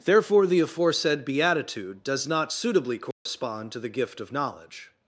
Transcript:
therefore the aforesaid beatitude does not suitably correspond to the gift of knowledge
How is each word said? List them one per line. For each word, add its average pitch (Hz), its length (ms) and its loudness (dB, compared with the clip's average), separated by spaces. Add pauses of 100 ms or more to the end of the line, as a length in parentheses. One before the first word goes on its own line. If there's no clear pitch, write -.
therefore 202 440 6
the 175 140 4
aforesaid 156 600 0
beatitude 135 800 -2
does 135 240 -4
not 156 260 -2
suitably 139 480 0
correspond 110 720 -8
to 120 80 -10
the 117 80 -8
gift 117 320 -6
of 101 100 -12
knowledge 110 600 -8 (160)